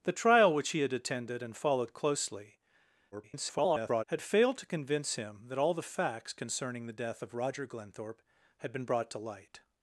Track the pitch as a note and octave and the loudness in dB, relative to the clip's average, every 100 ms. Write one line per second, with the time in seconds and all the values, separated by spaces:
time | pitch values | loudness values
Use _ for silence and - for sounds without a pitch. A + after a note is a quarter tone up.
0 | - F3 A3+ A#3 G3+ D3+ - D#3+ C#3 B2+ | -4 2 6 8 8 6 0 0 0 0
1 | - B2+ A#2 A#2+ A#2+ A2 D3+ C3 A#2 - | -2 -4 -4 -6 -8 -2 2 2 0 0
2 | D3+ C#3+ - G2+ G#2 _ _ _ _ _ | 0 0 -2 -8 -14 _ _ _ _ _
3 | _ G2+ - C#3+ - - D#3+ D3 A2+ A#2 | _ -14 -12 -8 -4 2 2 2 2 0
4 | A2 D#3+ - G#3 B3 C4 - E3 C3 D3 | 0 -6 2 6 6 2 -6 -6 0 -2
5 | C#3+ - G#2+ G#2 A#2+ C3 D3+ E3 - - | -2 -6 -6 -10 -6 2 2 2 -4 -2
6 | E3 A2+ - - A#2 - B2+ A#2+ A#2 A2 | -2 -4 -12 -10 -6 -4 -4 -6 -10 -6
7 | A#2+ G#2+ A2+ A#2+ C3 C3+ C3 A#2 G#2 G#2 | -6 -6 -8 -4 -4 -4 -8 -10 -12 -10
8 | G#2+ A2+ _ _ _ _ C3+ C3 B2 B2 | -12 -12 _ _ _ _ -8 -6 0 0
9 | A2+ A2 A2 G2 G2+ - _ _ | 0 -6 -8 -10 -16 -20 _ _